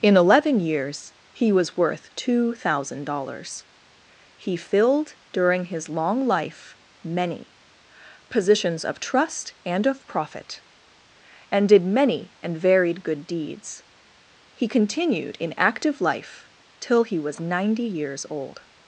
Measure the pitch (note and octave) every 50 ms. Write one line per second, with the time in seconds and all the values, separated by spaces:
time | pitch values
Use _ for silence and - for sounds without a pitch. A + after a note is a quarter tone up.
0 | - G#3 G3+ F#3 F3 F3+ G#3+ D4 D4+ D#4 C#4 G#3 E3+ D#3+ D#3 C#3+ C3+ C#3+ D3 -
1 | - - _ _ _ _ _ - B3 A3 G3+ F#3 F3 - - - F3 D#3 D#3 D3+
2 | - - _ - - - A#3+ A#3+ A#3+ A#3 A#3 - - E3+ D3+ C#3+ C#3 - B2+ C#3
3 | D3 D3+ D3 C#3+ C3+ - A#2+ - E3+ - - - - _ _ _ _ _ _ _
4 | _ _ _ _ - _ _ _ - G3+ F3+ E3+ - - - G3 A3 B3 C#4 D4
5 | D4+ - - _ _ _ - F#3+ F3+ F3 F3+ F#3 F3+ F3 F#3+ D#3+ D#3 - D3+ E3
6 | D#3+ F3 G#3+ C4 C4+ B3 G3 E3 D#3 - - - - - - _ _ _ _ _
7 | - E3 E3+ F3+ F3+ F3 D#3 - - _ _ _ _ _ _ _ _ _ - -
8 | - - - - _ _ - A#3+ F3+ F#3+ G#3+ - - F3 E3 D#3 - - - -
9 | - - - B3+ D#4 E4 - - - - - _ _ F3+ F3 F#3+ G#3+ C4+ C4+ C4+
10 | _ - - F3 D#3 - - - - - - - _ _ _ _ _ _ _ _
11 | _ _ _ - _ - - - - _ - G3+ G3+ F#3+ G#3 G3 F3 F#3 G3+ B3+
12 | C#4+ B3 E3+ - F3+ - _ _ - E3+ E3+ D#3+ F3 F#3 F#3 F#3+ F3+ E3+ E3+ F#3
13 | - E3+ D#3+ F#3 F#3 - F3 E3 D3+ - D3 G#3 - - - - _ _ _ _
14 | _ _ _ _ _ _ _ _ _ _ _ - B3 A3 - A3+ G#3+ G#3 - D4+
15 | F4 E4+ A3+ D#3+ - - - - - D#3+ D3+ - F3 G#3 A3+ - - D4+ C#4+ -
16 | F#3 D#3 C3+ G#2+ - - - - - _ _ _ _ _ _ _ - - B3 A#3
17 | A#3 A3+ G3+ D#3+ D3 D3 C#3+ - E3 E3+ F3+ F3+ G3 G#3+ A3 A3 A#3+ A3+ F#3+ D#3
18 | D3 C#3 C#3 C3 - - D#3 D3 C3+ B2+ C3+ - - _ _ _ _